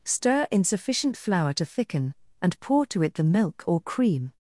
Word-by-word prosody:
Stir 260 +3 +2
in 205 -3 +4
sufficient 245 - 0
flour 175 -11 0
to 165 +4 -1
thicken, 150 - -3 0.3
and 180 -1 0
pour 285 +2 +2
to 195 -9 -2
it 155 - 0
the 160 - 0
milk 175 +1 +2
or 170 0 +2
cream. 160 - -1
185 Hz, 185 wpm, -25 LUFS, 160-245 Hz, 0.3 s, in